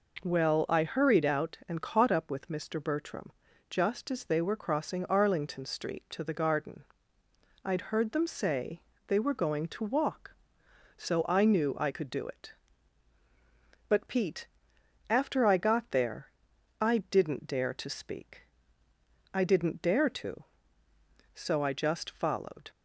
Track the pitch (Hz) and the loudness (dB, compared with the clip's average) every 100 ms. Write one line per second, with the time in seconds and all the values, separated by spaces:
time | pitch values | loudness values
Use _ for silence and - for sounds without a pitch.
0 | _ - 180 170 160 156 - 165 160 254 | _ -10 -2 2 4 2 2 0 0 2
1 | 277 202 147 143 160 - - 165 - 220 | 6 6 4 0 -2 -8 -8 -8 -2 2
2 | 240 165 - 143 - 151 - 160 151 147 | 4 2 -2 -8 -6 -8 -6 -6 -2 -4
3 | - - - _ _ _ _ - 185 247 | -4 -14 -14 _ _ _ _ 0 0 -2
4 | - 254 - 165 170 208 - 151 - 180 | -8 -8 0 0 0 -4 -2 -2 -2 -6
5 | 180 196 208 175 147 - 135 - - - | 0 4 4 2 -2 -8 -10 -8 -8 -8
6 | _ - 156 156 160 151 - - - _ | _ -8 -6 -2 0 0 -2 -18 -20 _
7 | _ _ _ _ _ _ - 185 - 220 | _ _ _ _ _ _ -2 -2 0 0
8 | 226 311 339 - 180 135 - 165 _ _ | 0 0 -2 -2 -2 -2 -4 -12 _ _
9 | - 202 247 277 160 147 160 - 214 277 | -2 0 0 0 0 0 -4 -4 -2 0
10 | 269 - - _ _ _ _ - - _ | 0 -4 -20 _ _ _ _ -20 -20 _
11 | - 170 - 185 214 196 147 - 147 - | -2 -2 2 4 4 4 2 0 -4 -4
12 | 135 139 - - - - _ _ _ _ | -6 -4 -6 -10 -20 -20 _ _ _ _
13 | _ _ _ _ _ _ _ _ _ 208 | _ _ _ _ _ _ _ _ _ 0
14 | - 254 185 - - _ _ _ _ _ | 2 -2 -2 -6 -16 _ _ _ _ _
15 | - 233 277 269 220 190 214 233 - 131 | 0 0 0 2 4 4 4 0 0 0
16 | 120 120 - _ _ _ _ _ 220 233 | 0 -4 -12 _ _ _ _ _ 0 0
17 | - 190 156 139 151 135 127 127 139 - | 4 2 4 -2 -4 -2 -2 -4 -10 -10
18 | - - - - _ _ _ _ _ _ | -10 -12 -12 -20 _ _ _ _ _ _
19 | _ _ _ 190 185 190 170 - 175 220 | _ _ _ -2 4 4 2 0 0 2
20 | 302 - 101 - - _ _ _ _ _ | 0 -2 -10 -10 -16 _ _ _ _ _
21 | _ _ _ - - 156 143 135 151 170 | _ _ _ -14 -2 0 0 0 -2 -2
22 | - - 160 120 50 - - _ | -8 -4 -2 -2 -6 -16 -20 _